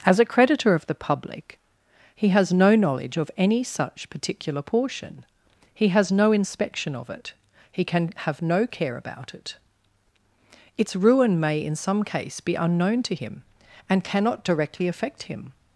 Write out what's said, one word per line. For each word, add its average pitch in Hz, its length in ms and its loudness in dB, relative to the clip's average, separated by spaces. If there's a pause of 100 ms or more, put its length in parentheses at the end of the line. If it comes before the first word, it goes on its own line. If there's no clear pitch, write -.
As 190 140 4
a 233 60 6
creditor 247 480 4
of 160 140 -2
the 160 80 -4
public, - 640 -6 (560)
he 214 140 0
has 180 240 4
no 190 220 6
knowledge 139 420 0
of 156 200 -4
any 214 260 2
such - 460 -8
particular - 520 -6
portion. 226 640 -4 (480)
He 214 160 2
has 190 220 2
no 202 200 4
inspection 202 640 -2
of 120 140 -12
it. - 240 -14 (380)
He 185 140 -4
can 170 320 0
have - 240 -6
no 170 240 2
care 131 320 -6
about - 360 -14
it. - 240 -18 (1200)
Its - 180 -2
ruin 220 440 6
may 151 240 0
in 151 120 -4
some 196 280 -2
case - 360 -6
be - 160 -2
unknown 175 480 0
to - 120 -4
him, 127 300 -8 (460)
and 190 160 2
cannot 208 400 -2
directly 165 420 -2
affect - 360 -6
him. 127 300 -12 (240)